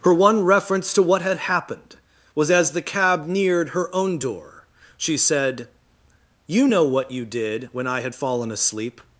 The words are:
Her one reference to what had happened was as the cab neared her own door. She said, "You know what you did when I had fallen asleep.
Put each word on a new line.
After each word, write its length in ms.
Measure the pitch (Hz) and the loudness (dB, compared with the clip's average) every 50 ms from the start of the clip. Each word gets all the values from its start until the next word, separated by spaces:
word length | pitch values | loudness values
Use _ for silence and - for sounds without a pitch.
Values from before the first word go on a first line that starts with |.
| - | 6
Her 100 | 185 175 | 4 4
one 300 | 165 196 208 226 220 185 | 6 6 4 4 4 4
reference 500 | 175 196 196 - - 190 190 180 - - | 4 2 2 2 0 -4 -4 -4 0 2
to 100 | 208 185 | 2 4
what 180 | 170 190 190 | 4 2 2
had 160 | 170 190 190 | 2 -4 -4
happened 600 | 160 - - 185 170 - - 110 - - _ - _ _ _ _ _ _ _ _ | -4 -4 -2 -4 -4 -4 -6 -14 -14 -14 _ -20 _ _ _ _ _ _ _ _
was 160 | 151 151 151 | -2 2 4
as 220 | 180 175 170 151 | 4 4 4 2
the 100 | 143 175 | -2 -6
cab 440 | 160 - - 202 190 185 180 165 151 | -6 -4 -2 0 2 2 2 0 -2
neared 440 | 160 185 196 196 185 180 175 170 143 | -2 -2 0 2 2 2 0 0 -2
her 240 | 143 180 175 - - | -4 -4 -4 -2 -2
own 240 | 185 190 190 180 147 | -2 -2 -2 -2 -4
door. 480 | 123 127 101 85 76 73 - - _ _ _ _ - - _ | -4 -6 -6 -8 -12 -18 -20 -20 _ _ _ _ -20 -20 _
She 220 | _ - 165 156 135 | _ -4 -4 -2 0
said, 500 | - - 156 143 139 131 127 120 120 - _ _ _ _ _ _ _ _ _ _ _ _ _ _ _ | 0 0 0 0 0 -2 -4 -6 -14 -16 _ _ _ _ _ _ _ _ _ _ _ _ _ _ _
"You 200 | - 160 226 277 | -2 0 2 4
know 180 | 269 220 180 160 | 4 4 4 4
what 260 | 139 127 135 127 - | 4 2 0 -2 -2
you 160 | 131 127 120 | -8 -8 -8
did 440 | 110 107 120 110 107 107 117 127 120 | -6 -4 -4 -2 -2 -4 -6 -8 -8
when 160 | - 123 127 | -8 -6 -4
I 140 | 127 127 127 | -4 -4 -4
had 140 | 120 127 120 | -4 -6 -8
fallen 380 | - 143 131 127 120 117 113 | -4 -4 -2 -2 -2 -4 -6
asleep. 480 | 110 101 - - 107 107 110 123 - - - _ _ | -4 -2 -4 -2 -2 -4 -6 -6 -8 -12 -20 _ _